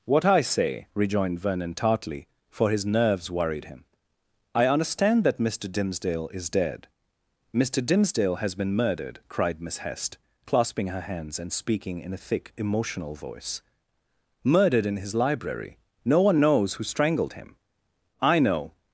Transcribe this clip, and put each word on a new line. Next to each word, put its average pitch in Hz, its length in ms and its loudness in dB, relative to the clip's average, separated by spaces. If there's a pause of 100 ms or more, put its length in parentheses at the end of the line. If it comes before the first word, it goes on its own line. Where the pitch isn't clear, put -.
"What 147 200 2
I 190 160 6
say," 73 540 -2
rejoined 98 440 0
Vernon 90 360 -2
tartly, 107 520 -2 (220)
for 107 220 0
his 101 160 -2
nerves 104 420 2
worried 82 360 -2
him. - 200 -16 (680)
"I 120 100 4
understand 190 580 2
that 147 160 2
Mister 113 280 -2
Dimsdale 92 640 -2
is 92 200 -8
dead." 82 380 0 (680)
"Mister 131 280 2
Dimsdale 123 560 2
has 95 180 -4
been 98 200 -2
murdered," 82 440 -2 (100)
cried 87 320 -2
Miss 82 160 -8
Hest, - 400 -8 (300)
clasping 117 400 0
her 92 140 -4
hands 82 360 -8
and 87 160 -8
speaking 95 460 -4
in 90 140 -8
a 92 120 -10
thick, - 320 -4
emotional 104 560 -4
voice. 65 480 -10 (840)
"Murdered 135 440 4
in 101 100 -2
his 98 160 -8
library. 107 640 -4 (260)
No 143 160 4
one 185 220 4
knows 139 360 4
who 110 80 -6
strangled 147 500 0
him." - 240 -18 (640)
"I 156 180 4
know." 85 320 2 (220)